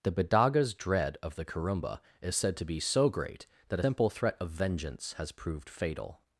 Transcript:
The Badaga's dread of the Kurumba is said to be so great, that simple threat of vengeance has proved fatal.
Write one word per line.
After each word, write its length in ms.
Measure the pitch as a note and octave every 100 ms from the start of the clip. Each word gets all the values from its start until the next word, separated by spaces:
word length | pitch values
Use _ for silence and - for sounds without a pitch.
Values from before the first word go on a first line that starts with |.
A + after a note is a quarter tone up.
The 80 | -
Badaga's 600 | F#2 F2 A2 B2+ D3 C3
dread 460 | G2+ F2+ F#2+ C#2+ -
of 140 | -
the 100 | -
Kurumba 540 | D#2+ E2+ F2 F#2+ B1 G#1+ _ _
is 120 | F2+
said 220 | - G2 F2
to 80 |
be 140 | D#2+ D#2+
so 280 | - C3 C#3+
great, 380 | - C#2+ - - _ _
that 140 | F2+
simple 280 | C3+ C3 A2
threat 260 | - A2+ -
of 100 | F2
vengeance 640 | D#2+ F#2+ F2 C#2+ B1+ -
has 180 | - D#2
proved 380 | - E2+ D#2 -
fatal. 500 | - E2+ D#2 G1+ - _